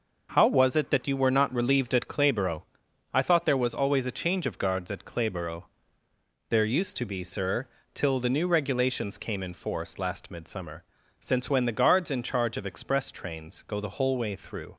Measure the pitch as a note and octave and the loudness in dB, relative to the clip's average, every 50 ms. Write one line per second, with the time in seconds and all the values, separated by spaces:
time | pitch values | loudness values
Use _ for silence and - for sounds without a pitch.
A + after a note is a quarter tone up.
0 | _ _ _ _ _ - - D#3+ F#3 C4 A#3 C3+ C3 C3 - D#3 D3 - - B2+ | _ _ _ _ _ 0 4 6 6 6 6 6 4 6 4 0 2 2 0 0
1 | - C#3 C#3 C3+ C3+ C3 C3 C3+ C#3 - B2+ A#2+ A#2+ B2 C#3 C#3 B2+ - C3 B2 | 2 -2 0 2 2 4 4 4 2 2 2 0 2 2 2 2 2 2 0 0
2 | - - - - C#3+ C#3+ A#2+ G#2 F#2+ F2+ E2 D#2 - _ _ _ _ _ _ _ | 0 -2 0 2 2 2 2 2 0 0 0 -4 -6 _ _ _ _ _ _ _
3 | _ _ - B2+ C3+ - F3 E3+ - D#3+ C#3+ C3+ B2 A#2+ - - C#3 C#3 C#3+ C3+ | _ _ -2 0 2 4 2 2 4 2 2 2 2 0 0 0 0 2 2 0
4 | A#2+ B2+ - - - E3+ F#3 F#3+ E3 A#2+ F#2+ - - F#2+ F#2 F#2+ F2 - G#2 F2+ | 0 -2 -6 -4 -4 -2 -2 0 -2 -4 -2 0 0 0 0 -2 -2 -4 -8 -8
5 | - - - B2+ A#2 A2 F#2 F2+ F2 E2+ E2+ E2+ E2+ _ _ _ _ _ _ _ | -8 -6 -2 -2 -2 0 -2 -4 -4 -4 -6 -8 -10 _ _ _ _ _ _ _
6 | _ _ _ _ _ _ _ _ _ _ A#2 A2 G#2+ G#2+ A#2+ D#3 G3 - - - | _ _ _ _ _ _ _ _ _ _ 2 2 2 2 2 0 0 -2 -4 -6
7 | B2 F#2+ G2+ F#2 F2 - - G#2 F#2 F#2 G2 A#2+ B2+ _ _ _ _ _ _ - | -4 -4 -4 -6 -6 -6 -4 -2 0 0 0 -2 -4 _ _ _ _ _ _ 0
8 | - C#3+ C3+ B2+ A#2+ B2 B2+ D3 F3 F3+ F3 D#3+ C#3+ C3 B2+ B2 B2 C3 - - | 0 2 2 2 0 0 0 0 2 2 2 0 2 0 0 2 2 0 0 -2
9 | A#2 G2+ - - - - G#2+ G2 F#2+ F2+ F2 - - A2 F#2+ E2 E2 - - - | -4 -4 -4 -6 -6 -4 -4 -2 -4 -6 -8 -6 -6 -4 -2 -2 -4 -6 -4 -4
10 | F#2+ F2+ F2+ - - - G2+ G2 E2 - - G2+ F2+ D#2 D2+ D#2+ _ _ _ _ | -2 -2 -2 -6 -10 -10 -12 -12 -12 -8 -8 -8 -8 -8 -10 -12 _ _ _ _
11 | _ _ _ _ - - C3 B2+ - - C#3+ C3 B2 A#2+ A2 A#2+ B2 C#3+ F3+ F#3 | _ _ _ _ -2 -2 0 0 0 0 0 0 0 0 0 2 4 4 4 4
12 | E3+ - C#3 B2 A#2 - - B2+ A#2+ A2+ - - F#2 G2 - - - - C3+ C#3 | 2 -2 -4 -4 -4 -2 0 0 0 0 -2 -4 -6 -6 -8 -8 -4 -2 -2 -2
13 | - - - - - F2+ E2 D#2+ D#2 D#2 - - - - G#2+ G#2 G2 G2 - - | -2 -4 -10 -10 -10 -8 -8 -8 -10 -12 -14 -16 -8 -6 -4 -4 -4 -6 -2 -2
14 | C3+ C3+ C3 B2 A#2 G#2+ G2 - - - - F2+ D#2 E2+ - | 0 0 0 -2 -2 -4 -6 -8 -10 -10 -8 -8 -8 -8 -12